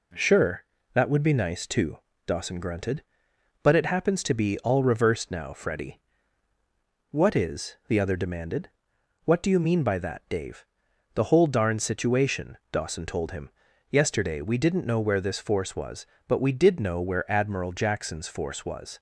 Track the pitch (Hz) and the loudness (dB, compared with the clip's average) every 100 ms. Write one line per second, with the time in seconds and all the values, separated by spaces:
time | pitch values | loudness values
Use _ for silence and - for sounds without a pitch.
0 | _ 87 - 196 90 90 _ _ _ 123 | _ -4 4 6 4 0 _ _ _ 0
1 | 123 147 151 135 90 87 - - 78 - | 2 2 4 2 0 -4 -2 0 0 -4
2 | _ _ - 87 - 87 87 85 110 151 | _ _ -4 -4 -4 -8 -6 -6 -6 -6
3 | _ _ _ _ _ _ 147 160 156 180 | _ _ _ _ _ _ 4 4 2 -2
4 | 202 190 - 113 104 98 117 135 131 113 | 0 -2 -2 0 0 0 0 2 2 4
5 | 113 113 - 90 69 73 - 78 69 - | 2 2 -4 -8 -8 -8 -6 -6 -8 -14
6 | _ _ _ _ _ _ _ _ _ _ | _ _ _ _ _ _ _ _ _ _
7 | _ 143 196 135 85 73 - - _ 104 | _ 0 2 2 -2 -4 -12 -16 _ 0
8 | 98 92 90 85 82 120 - _ _ _ | 2 -2 -2 -4 -6 -6 -8 _ _ _
9 | _ _ - 175 196 185 160 175 120 95 | _ _ 0 0 2 2 2 2 0 -2
10 | 85 - _ 87 67 - _ _ _ _ | -4 -10 _ -8 -8 -14 _ _ _ _
11 | _ - 117 160 165 123 110 110 - 110 | _ -4 4 4 6 4 2 0 -4 -2
12 | 123 123 135 - - - _ - 80 - | 0 2 0 -2 -10 -18 _ -6 -4 -8
13 | 82 87 82 82 69 _ _ _ _ 139 | -6 -4 -4 -8 -12 _ _ _ _ 2
14 | 147 - 90 78 82 123 156 180 - 113 | 2 0 -2 -4 -2 0 2 0 0 0
15 | 107 98 95 - - 101 95 - 65 - | 2 0 0 -6 -2 -2 -2 -8 -8 -12
16 | - _ - - 135 131 185 180 98 87 | -16 _ -2 0 0 4 4 4 -2 -2
17 | 90 92 - 104 104 98 90 90 107 104 | -2 -2 0 0 0 -2 -4 -2 -2 -2
18 | - 80 - - 71 71 87 73 - - | -6 -10 -10 -6 -6 -6 -8 -10 -12 -16